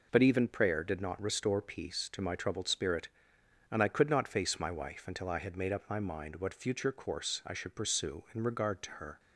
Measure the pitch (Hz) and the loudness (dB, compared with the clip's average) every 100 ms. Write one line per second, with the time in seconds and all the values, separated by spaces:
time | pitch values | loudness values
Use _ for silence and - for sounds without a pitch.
0 | _ 123 131 123 120 - 104 78 87 92 | _ 8 8 8 2 4 2 2 0 -2
1 | 95 92 104 - 107 101 - - 82 - | -2 -2 -2 0 2 2 0 -10 -6 -6
2 | - - 92 90 - 90 90 - 95 82 | -6 -4 -2 0 -2 -2 -4 0 0 0
3 | - _ _ _ _ _ _ 113 104 - | -4 _ _ _ _ _ _ 4 4 6
4 | 147 143 117 104 90 - 80 85 69 - | 6 6 2 0 0 -2 -4 -4 -6 -8
5 | - 90 92 85 92 90 95 98 - 104 | -10 -6 -4 -4 -4 -4 -2 -2 -2 -4
6 | 98 78 76 85 95 - 127 127 135 - | -2 -4 -8 -4 -6 -4 -4 -2 -2 -4
7 | - 73 - - - - - - 107 - | -6 -4 -4 -6 -6 -8 -8 -6 -2 -2
8 | 80 73 - 113 117 113 107 95 - - | -2 -8 -10 -4 -2 0 -2 -2 -8 -10
9 | 76 - _ | -12 -14 _